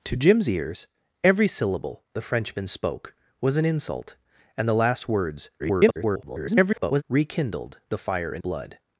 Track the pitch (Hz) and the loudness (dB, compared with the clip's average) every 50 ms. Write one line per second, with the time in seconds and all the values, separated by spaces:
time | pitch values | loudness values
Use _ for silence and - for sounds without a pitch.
0 | _ - - 120 131 170 214 233 196 135 95 82 71 76 92 - - _ _ _ | _ -4 -2 4 6 6 6 6 4 2 0 0 -2 -4 -6 -10 -14 _ _ _
1 | _ _ _ _ - 185 196 202 220 190 - - 120 98 92 85 - 71 62 - | _ _ _ _ 4 4 6 6 2 2 2 0 0 0 0 -2 -4 -6 -8 -10
2 | _ _ _ 113 - - 127 117 107 - - 101 98 92 - - - 87 67 - | _ _ _ -8 -4 -2 -2 -2 -2 -2 -6 -6 -6 -6 -6 -4 -4 -4 -4 -6
3 | - - _ _ _ _ _ _ - 135 139 156 156 165 160 151 - - 69 64 | -12 -20 _ _ _ _ _ _ -2 0 0 2 0 0 0 -2 -2 -4 -6 -8
4 | - - - _ _ _ _ _ _ _ _ - 113 117 110 110 113 120 123 - | -8 -12 -20 _ _ _ _ _ _ _ _ -4 0 2 2 4 2 2 0 -2
5 | - - 110 101 92 80 76 71 - - _ _ - 80 101 90 92 226 - 82 | -2 -2 0 0 0 -2 -6 -8 -14 -18 _ _ -2 0 4 4 4 4 4 0
6 | 101 107 98 - - - - - 151 - 208 190 190 185 214 - - 85 139 143 | -2 -2 -2 -2 -6 -10 -10 -8 -4 0 2 2 2 2 0 -2 0 0 0 0
7 | - _ 123 143 151 - - - 147 117 87 71 58 64 - - _ _ 107 101 | 0 _ 0 0 0 0 -2 -2 -2 -2 -4 -6 -8 -10 -16 -20 _ _ -6 -4
8 | - - 95 90 85 78 - 82 - 92 85 73 58 52 - - _ _ _ | -2 -4 -2 -2 -2 -4 -6 -4 -4 -4 -4 -4 -6 -10 -16 -20 _ _ _